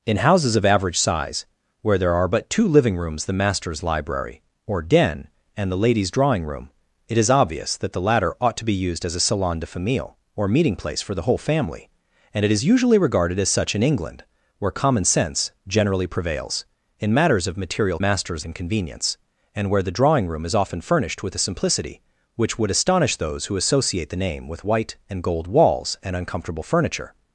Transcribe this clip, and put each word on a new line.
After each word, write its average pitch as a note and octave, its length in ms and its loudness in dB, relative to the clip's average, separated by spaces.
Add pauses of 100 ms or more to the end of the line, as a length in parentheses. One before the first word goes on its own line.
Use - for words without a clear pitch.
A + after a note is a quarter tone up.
In G#2+ 140 0
houses C#3 380 4
of G2+ 100 2
average G2 320 4
size, - 480 -2 (380)
where G#2 160 2
there F2 160 2
are F2+ 120 4
but G#2+ 220 0
two A3 180 2
living B2+ 300 6
rooms D#2+ 280 -4
the F#2+ 140 -2
master's F#2 440 -2
library, D2 580 -4 (240)
or F#2+ 160 -4
"den," F2 460 2 (280)
and G2 160 -2
the F#2 60 -2
lady's G#2+ 320 2
drawing C3 340 0
room, C#2 280 -10 (360)
it A2+ 120 2
is A2+ 100 4
obvious A#2+ 480 0
that - 160 -6
the F#2 80 -4
latter G2 400 2
ought A#2 160 0
to - 80 -10
be A2 80 0
used F#2 320 -2
as E2+ 80 -4
a F2 60 -6
salon F2+ 400 0
de D#2 80 -6
famille, F#2 500 -4 (180)
or G#2 120 -2
meeting B2 280 2
place - 280 -8
for G#2 100 -8
the F2+ 80 -4
whole A2+ 160 2
family; A#2+ 500 -4 (460)
and G#2 100 0
it G#2 80 4
is G#2+ 140 2
usually A#3 320 6
regarded F#2+ 400 2
as G2 120 0
such - 260 -2
in G2+ 80 2
England, F2 400 -2 (340)
where G2 140 -2
common B2 340 0
sense - 460 0 (160)
generally F#2+ 400 2
prevails E2+ 580 -6 (320)
in G#2+ 160 0
matters B2+ 320 4
of F2 100 -4
material F#2 480 -2
master's F2+ 440 -2
and E2 120 -10
convenience, F2 600 -4 (380)
and G2+ 160 -2
where G2 120 2
the F2+ 140 -4
drawing C3 300 4
room D#2+ 180 -6
is F#2 100 -2
often F#2 260 0
furnished C#3 420 -2
with G2 100 -6
a - 120 -4
simplicity - 580 -4 (320)
which A2 240 -2
would G#2 120 0
astonish E3+ 440 2
those D2 300 -4
who G2+ 100 -4
associate F#2+ 540 0
the F2+ 80 -6
name D2 320 -4
with E2 180 -10
white A2 320 -2 (140)
and F#2 120 -6
gold E2 240 -2
walls F#2+ 540 2
and F#2 140 -6
uncomfortable F2 480 -6
furniture. C#3 500 -2 (220)